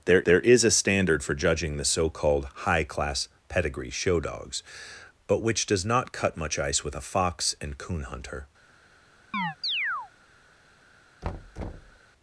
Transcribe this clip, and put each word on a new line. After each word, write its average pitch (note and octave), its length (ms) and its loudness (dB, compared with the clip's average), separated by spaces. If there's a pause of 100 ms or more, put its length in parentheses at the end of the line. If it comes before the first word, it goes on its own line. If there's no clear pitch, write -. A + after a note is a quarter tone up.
There F2+ 180 8
there F2 160 8
is A#2+ 240 8
a A2 60 6
standard F#2+ 540 2
for E2 100 -2
judging D#2 420 0
the D2 80 -6
so D#2+ 260 2
called D2 340 0
high E2 400 0
class C#2+ 440 -4 (200)
pedigree B1+ 420 -4
show F2 300 0
dogs - 420 -8 (680)
but G2 140 2
which A2+ 220 0
does F#2+ 200 2
not A#2+ 240 0
cut - 260 -4
much D#2 220 -4
ice C#2+ 260 0
with D2 120 -6
a D#2 40 -6
fox - 600 -2
and D2 180 -8
coon E2 240 -6
hunter. C#2 460 -12 (3750)